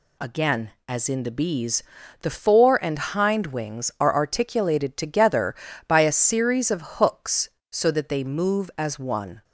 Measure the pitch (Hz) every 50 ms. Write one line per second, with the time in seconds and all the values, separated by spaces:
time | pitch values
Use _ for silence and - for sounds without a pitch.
0 | _ _ _ _ 135 123 - 156 156 151 131 117 110 104 _ _ _ - 123 120
1 | - - 135 131 120 120 117 131 151 180 160 127 117 117 113 - - _ - -
2 | - - - _ - 165 - - - 214 208 220 240 254 262 - 196 170 156 147
3 | - - - 202 202 208 214 220 196 151 127 123 110 107 107 117 120 - _ _
4 | 143 143 - 147 151 - - - 240 - - 233 202 175 156 143 139 139 _ -
5 | - 151 - 208 220 220 - 117 98 90 - - - - - - _ - 160 160
6 | 156 156 147 - - - 226 226 233 240 247 254 240 - 214 170 156 - - -
7 | 220 - - _ _ - - - - - _ _ _ _ - - - 165 156 156
8 | 143 _ 147 139 131 135 139 156 180 190 196 202 196 165 _ - 156 151 139 -
9 | 131 127 113 107 101 92 87 107 _ _